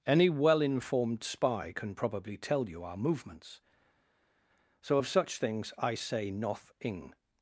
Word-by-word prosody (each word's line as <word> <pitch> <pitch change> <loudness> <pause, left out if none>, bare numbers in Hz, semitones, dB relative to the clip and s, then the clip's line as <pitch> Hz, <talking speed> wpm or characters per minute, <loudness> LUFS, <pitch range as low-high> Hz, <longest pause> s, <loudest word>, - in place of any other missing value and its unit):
Any 170 +7 +7
well 155 +1 +6
informed 125 -4 0
spy - - -1
can 105 -2 -6
probably 105 -1 -4
tell 135 +3 -1
you 85 0 -12
our 90 +1 -9
movements, 150 +8 -4 1.2
so 140 - +2
of 135 -2 +3
such 185 +2 +2
things 110 -1 -3
I 115 - 0
say 110 -3 -3
noth 105 +4 -5
ing. - - -7
120 Hz, 145 wpm, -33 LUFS, 105-145 Hz, 1.2 s, Any